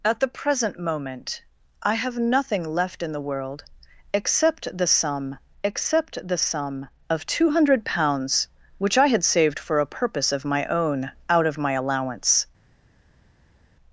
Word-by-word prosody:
At 220 +2 +1
the 270 - +2
present 250 -7 -2
moment 150 -7 -6 0.4
I 205 - +2
have 240 +2 -3
nothing 235 -4 +1
left 175 +3 -3
in 160 - -4
the 145 -1 -5
world 140 0 -6 0.5
except 315 - +1
the 180 -1 0
sum 140 -4 +2 0.2
except 315 +8 -1
the 180 -1 -2
sum 140 -4 -2 0.2
of 160 -1 -2
two 330 -1 +2
hundred 285 -7 +4
pounds 140 -6 +1 0.3
which 200 +4 +1
I 275 +2 +8
had 225 -10 +3
saved 155 -4 +4
for 150 -2 0
a - - +1
purpose 145 - -1
of 140 0 -3
my 145 0 0
own 145 -5 -1 0.2
out 170 -1 +5
of 155 -1 -1
my 145 -2 -1
allowance. 130 -1 +2
165 Hz, 150 wpm, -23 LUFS, 140-225 Hz, 0.5 s, I